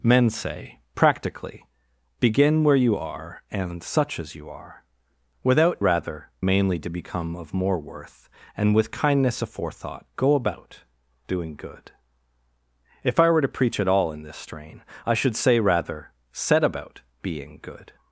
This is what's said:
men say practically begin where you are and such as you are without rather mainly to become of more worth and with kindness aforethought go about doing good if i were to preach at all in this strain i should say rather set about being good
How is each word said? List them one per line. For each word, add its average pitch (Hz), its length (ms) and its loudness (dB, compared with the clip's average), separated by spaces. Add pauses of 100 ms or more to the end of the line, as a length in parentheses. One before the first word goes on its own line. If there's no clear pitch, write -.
men 120 280 6
say - 480 -10 (160)
practically - 720 0 (520)
begin 143 440 4
where 147 120 4
you 123 220 4
are 78 540 -10
and 87 320 -4
such - 360 -2
as - 160 -10
you 76 140 -14
are - 340 -16 (600)
without 156 360 4
rather 85 520 0 (140)
mainly 95 360 2
to 85 100 -8
become 85 480 -6
of 82 160 -10
more 92 260 0
worth 73 500 -16 (260)
and 104 200 2
with 110 160 2
kindness 139 500 0
aforethought 78 600 -8 (120)
go 143 200 2
about - 480 -6 (440)
doing 85 280 -4
good 73 360 -16 (1080)
if 123 180 0
i 165 100 6
were 160 120 4
to 135 60 0
preach - 320 0
at 92 80 0
all 92 240 2
in 76 120 -12
this 76 140 -14
strain 78 440 -14 (240)
i 117 80 2
should 113 220 0
say 120 240 4
rather 85 520 0 (200)
set 151 320 0
about 76 380 -6 (200)
being 76 400 -8
good 76 300 -16 (200)